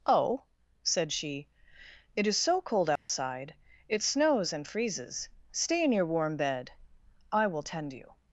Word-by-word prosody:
Oh!" - - +3 0.4
said 155 - +2
she," 145 -2 -4 0.7
it 210 -1 +2
is 210 -2 +4
so 355 +3 +4
cold 195 - +1
outside, 135 0 -2 0.3
it 215 -1 -1
snows 275 - +3
and 150 -2 -7
freezes, 220 +3 -4 0.2
stay 335 0 +2
in 285 - +5
your 190 -5 +3
warm 155 -2 0
bed, 135 -4 -2 0.6
I 215 0 +4
will 150 -6 -5
tend 155 -4 -7
you." 125 -3 -17
165 Hz, 150 wpm, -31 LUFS, 145-215 Hz, 0.7 s, in